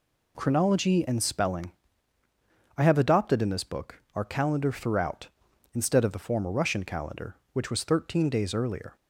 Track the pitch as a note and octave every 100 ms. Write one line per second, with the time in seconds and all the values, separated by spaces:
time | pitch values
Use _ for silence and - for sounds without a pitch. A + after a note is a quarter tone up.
0 | _ _ _ - C#3+ C#3+ F#3+ G3 F#3+ F#3
1 | - A#2+ - - F#2+ F2+ E2+ _ _ _
2 | _ _ _ _ _ _ _ - D#3 D3
3 | C3+ E3+ G#3+ A#2+ G#2 F#2 - C#2+ - -
4 | _ G#2+ G#2 - D3 D3 C#3+ - A#2+ G#2
5 | E2 - - _ _ _ _ A#2+ - C3+
6 | A2 F#2+ - A#2 F2+ G#2+ E3 G#2+ F#2 E2+
7 | D2+ - - - _ C3 - A#2 - D#3+
8 | - E3 D#3 B2+ F#2+ G#2+ B2 G2 - _